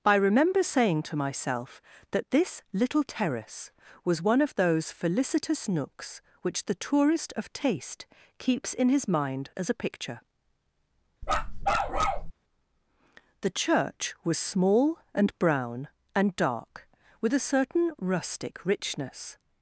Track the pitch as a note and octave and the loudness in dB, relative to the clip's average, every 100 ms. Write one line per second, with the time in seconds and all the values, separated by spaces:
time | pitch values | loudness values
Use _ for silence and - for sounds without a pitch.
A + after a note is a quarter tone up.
0 | G#3 G3+ G3 A3 E4 F#4+ - C#4 A3+ D#3 | 4 4 6 6 4 2 2 2 2 2
1 | - D3+ C#3 - - B2 B2 - _ - | 0 -2 -2 -4 -4 -4 -4 -16 _ -20
2 | _ G3 - C4+ F#4 - _ F#3+ B3 D4+ | _ -4 0 0 0 -4 _ -2 0 0
3 | - - F#3 A#2+ - - - _ - - | -2 -2 -2 -2 -8 -18 -18 _ -20 -6
4 | F3 D#3+ F#3 B3+ D4 - F3+ D#3+ - - | -2 0 2 2 2 2 2 2 -2 -4
5 | F3 G3 C4+ D#4 - D#4 - E3+ C3 - | -2 0 0 -2 -2 -4 -2 -2 -4 -10
6 | - - _ _ F#3 - - G3+ - C#4+ | -16 -18 _ _ -6 -6 -6 -6 0 2
7 | C#4+ D#4+ - - - - C#4 D#3+ - - | 4 2 -4 -8 -10 -4 -2 -2 -6 -16
8 | - _ _ _ - - - - B3 C#4 | -20 _ _ _ -2 -2 -4 0 2 2
9 | - D#3+ C#3 C3 C#3 - F3 - - - | 2 0 0 -4 -8 -6 -4 -2 -4 -6
10 | - A#2+ _ _ _ _ _ _ _ _ | -12 -12 _ _ _ _ _ _ _ _
11 | _ _ - - - - - - - - | _ _ -4 -2 -2 -4 0 0 0 0
12 | C6+ - - - _ _ _ _ _ _ | 0 0 -6 -12 _ _ _ _ _ _
13 | _ - _ _ G3 - - C#4 C#3 - | _ -20 _ _ -4 -2 2 2 2 -4
14 | - - E3+ D#3 - F#3+ F#3 G#3+ D4 E4 | -10 -6 -4 -2 -2 2 4 4 4 0
15 | _ - - - E3+ C#3+ A#2+ A#2+ C#3+ _ | _ 0 0 2 2 2 -2 -8 -12 _
16 | _ G3+ G3 - D3+ A#2 - - _ _ | _ 0 0 2 -2 -2 -8 -20 _ _
17 | _ _ - C4 - C4+ C4 E4+ E4+ D4+ | _ _ 0 0 0 0 2 2 0 -2
18 | F#3 F3+ - - - - E3+ G3+ - - | -2 -2 -4 -10 -10 -6 -4 -2 -4 -6
19 | C#3 - - - _ _ | -8 -10 -18 -18 _ _